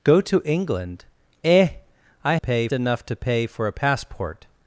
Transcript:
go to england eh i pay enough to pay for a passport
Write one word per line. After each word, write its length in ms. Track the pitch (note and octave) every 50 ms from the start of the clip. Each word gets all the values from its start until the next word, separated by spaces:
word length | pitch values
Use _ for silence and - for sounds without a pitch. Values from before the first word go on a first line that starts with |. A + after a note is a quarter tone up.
| _
go 160 | C#3+ D3+ F#3+
to 220 | G3 - F#3+ F3+ -
england 640 | D3+ D3+ F3 G3 D#3+ A2 F2+ F2+ F2 F2 - - - _ _ _ _ _ _ -
eh 260 | D#3+ F3 F#3 F#3+ D#3+ - - - _ _ _ _ _ _ _ -
i 140 | C#3+ E3
pay 320 | D#3+ - - B2 A#2 A#2 A2+
enough 320 | C#3 B2+ B2 B2 B2 - -
to 100 | - A2+
pay 320 | - - B2+ A#2+ A#2 A#2 A2
for 180 | - - A2
a 60 | G#2
passport 720 | - - - C#3 C#3 A2 - _ - - G2 D#2 D#2+ _ - _ _ _ _